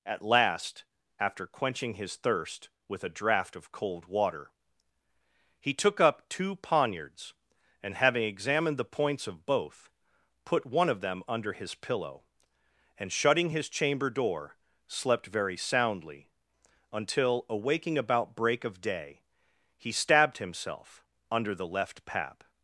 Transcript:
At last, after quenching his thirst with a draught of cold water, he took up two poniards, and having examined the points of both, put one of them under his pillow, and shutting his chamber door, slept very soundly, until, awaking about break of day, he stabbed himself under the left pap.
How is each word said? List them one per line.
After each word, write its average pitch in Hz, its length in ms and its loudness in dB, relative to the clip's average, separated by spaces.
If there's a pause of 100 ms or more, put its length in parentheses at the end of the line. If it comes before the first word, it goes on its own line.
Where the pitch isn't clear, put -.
At 104 180 -4
last, 107 600 2 (340)
after 98 260 -2
quenching 123 500 -4
his 95 200 -8
thirst - 540 -2 (180)
with 95 160 -6
a 92 60 -6
draught 104 460 0
of - 160 -14
cold 90 360 -6
water, 90 440 -2 (1080)
he 143 160 -2
took 202 240 2
up 160 280 6
two 190 280 -2
poniards, 110 800 0 (480)
and 98 120 -6
having 123 280 4
examined 135 540 0
the 123 80 -2
points 147 420 -2
of 85 180 -12
both, 104 460 -2 (520)
put - 220 0
one 151 240 2
of 107 120 0
them 92 260 -4
under 110 260 -4
his 92 220 -10
pillow, 85 480 -6 (760)
and 95 140 -8
shutting 160 400 2
his 156 180 -4
chamber 139 420 -2
door, 92 460 -2 (320)
slept - 380 0
very 95 320 -2
soundly, 92 720 -2 (640)
until, 120 580 0
awaking 147 480 0
about 120 380 0
break 117 280 0
of 95 160 -6
day, 85 420 -6 (540)
he - 160 -8
stabbed 151 460 6
himself - 680 -8 (260)
under 113 240 0
the 90 140 -4
left 95 380 -4
pap. - 400 -6 (180)